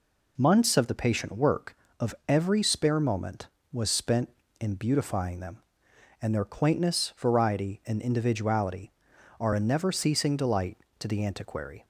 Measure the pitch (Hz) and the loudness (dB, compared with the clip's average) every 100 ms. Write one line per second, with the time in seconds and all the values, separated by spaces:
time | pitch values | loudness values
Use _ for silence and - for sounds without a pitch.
0 | _ _ _ - 139 208 226 - 120 139 | _ _ _ 0 4 6 6 2 2 0
1 | 120 113 - 98 143 92 - _ _ _ | 0 0 -4 0 2 2 -6 _ _ _
2 | 120 - - 147 175 214 202 - 151 151 | -6 -6 0 2 2 0 0 0 2 2
3 | 143 95 92 - - _ _ 123 110 - | 0 -2 -4 -12 -20 _ _ -4 -2 -2
4 | - 117 123 _ _ _ 110 95 107 139 | 2 0 0 _ _ _ -6 -4 0 0
5 | - 101 90 90 90 - _ _ _ _ | 0 -4 -4 -6 -10 -14 _ _ _ _
6 | - _ 110 110 101 - 151 160 175 170 | -20 _ -2 0 -2 0 0 2 0 -2
7 | - - 120 117 113 101 98 101 - 107 | -6 -2 2 4 4 0 -4 -8 -4 -4
8 | 123 120 120 107 107 110 98 95 95 _ | 0 0 0 0 0 0 0 -6 -14 _
9 | _ _ - - 113 104 107 147 185 - | _ _ -20 -4 0 2 2 0 -2 0
10 | 151 147 147 143 131 101 92 - _ _ | 0 0 0 0 0 0 -2 -8 _ _
11 | 107 104 104 92 101 - 71 78 | -4 -2 -2 -4 -8 -8 -10 -14